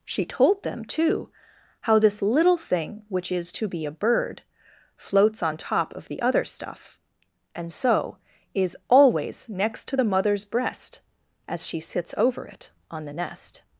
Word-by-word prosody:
She - - -2
told 400 0 +3
them, - - -5
too, 325 +1 0 0.5
how 220 -1 +4
this 210 -1 +3
little 320 - +4
thing 210 - -4
which 185 -2 -3
is 175 -1 -1
to 220 - -2
be 170 -5 -5
a 145 - -4
bird 215 +10 -1 0.5
floats 210 +2 +2
on 160 -2 -1
top - - -2
of - - -13
the - - -8
other - - +2
stuff, - - -7 0.6
and 170 -1 -7
so 250 +4 +1 0.4
is 185 -3 0
always 260 -1 +5
next 215 +1 -3
to 270 - -3
the 260 -1 +2
mother's 205 0 +1
breast 235 +5 -2 0.5
as - - -2
she 165 - -3
sits 170 +1 -2
over 250 0 +1
it - - -14 0.2
on 160 -1 -8
the 145 -1 -10
nest. 175 0 -3
205 Hz, 165 wpm, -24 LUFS, 175-240 Hz, 0.6 s, always